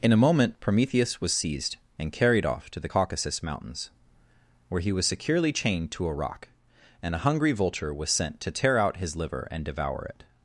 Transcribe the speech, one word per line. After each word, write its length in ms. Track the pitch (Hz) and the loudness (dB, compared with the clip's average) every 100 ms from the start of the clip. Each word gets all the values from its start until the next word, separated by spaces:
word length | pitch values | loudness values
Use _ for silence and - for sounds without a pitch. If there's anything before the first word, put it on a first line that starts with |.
In 100 | 117 | 6
a 60 | 110 | 6
moment 420 | 135 165 117 - | 6 6 2 0
Prometheus 580 | - 104 131 123 120 - | 2 2 4 2 0 -2
was 140 | 87 | -2
seized 420 | - 85 69 - - _ - | -2 -2 -4 -6 -10 _ -8
and 140 | 78 | -8
carried 340 | - 120 113 78 | 2 4 4 2
off 240 | 69 - | -4 -8
to 100 | - | -10
the 80 | 85 | -2
Caucasus 560 | 98 95 87 76 - | 0 0 -2 -6 -4
Mountains, 500 | 80 71 - - - _ _ _ _ _ _ _ _ | -6 -6 -8 -12 -14 _ _ _ _ _ _ _ _
where 140 | 92 | -2
he 100 | 98 | 0
was 160 | 92 90 | 0 0
securely 460 | 87 - 170 160 | -2 0 2 2
chained 360 | - - 90 82 | 0 0 0 -4
to 140 | - 85 | -4 -4
a 80 | |
rock, 360 | 73 71 - - _ _ _ - _ | -2 -4 -6 -18 _ _ _ -20 _
and 140 | 87 82 | -4 0
a 40 | |
hungry 340 | 135 151 151 | 2 2 2
vulture 400 | 107 92 - 78 | 2 0 0 -6
was 160 | 73 76 | -4 -2
sent 320 | - 80 - | 0 -2 -4
to 100 | - | -8
tear 260 | - 131 123 | 0 2 4
out 200 | 101 90 | 2 0
his 180 | 87 80 | -6 -4
liver 320 | 80 65 - | -4 -4 -6
and 140 | 80 | -6
devour 420 | 76 73 71 - - | -6 -4 -4 -4 -8
it. 160 | - - _ | -14 -20 _